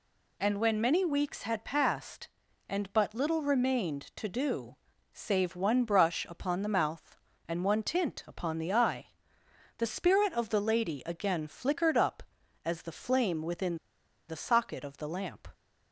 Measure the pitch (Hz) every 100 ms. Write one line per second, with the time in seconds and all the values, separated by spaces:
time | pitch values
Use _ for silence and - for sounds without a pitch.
0 | _ _ _ _ 208 202 226 214 233 339
1 | 359 285 285 - 214 220 - 285 254 143
2 | - - - _ _ _ - 202 190 220
3 | 202 226 294 320 285 269 254 254 180 143
4 | - - 202 214 294 165 120 - _ _
5 | _ - - 190 180 180 190 254 233 202
6 | 170 - - 170 190 180 208 202 151 165
7 | _ - _ _ - 170 185 214 208 349
8 | 311 - - - 165 160 160 214 214 127
9 | - _ _ _ _ _ - - 233 -
10 | 349 392 415 233 226 208 208 226 196 147
11 | - 175 202 175 151 - 254 294 330 254
12 | 147 - - _ _ _ 165 170 - -
13 | - 262 220 160 160 175 185 165 _ _
14 | _ _ - 160 - 233 226 139 143 -
15 | 151 180 185 107 - - _ _ _